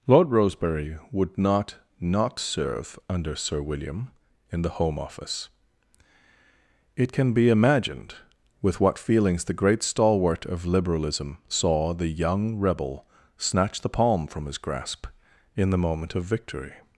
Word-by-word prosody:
Lord 140 +4 +8
Rosebery 85 -8 +1
would 95 -2 -2
not 100 +1 +2 0.2
not 95 +5 0
serve - - -3
under 85 -5 -4
Sir 75 - -2
William 75 - -7 0.4
in 85 -1 -3
the 85 -1 -4
Home 80 -2 0
Office. - - -7 1.5
It 125 +1 0
can 130 -3 +2
be 120 +1 +6
imagined 120 +2 +3 0.5
with - - +1
what - - +4
feelings 95 -6 +2
the 95 - -2
great 100 +5 +3
stalwart 95 -7 +3
of 90 -1 -6
Liberalism 80 -4 -1
saw 80 +1 +2
the 85 0 -3
young 95 +7 -1
rebel 80 -9 -2 0.3
snatch 95 +3 +1
the - - -3
palm 105 -10 +2
from 75 - -9
his 70 - -6
grasp - - -7 0.5
in 95 -1 +2
the 95 - +3
moment 80 -1 -2
of 95 - -1
victory. 110 +5 -6
90 Hz, 140 wpm, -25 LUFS, 80-105 Hz, 1.5 s, Lord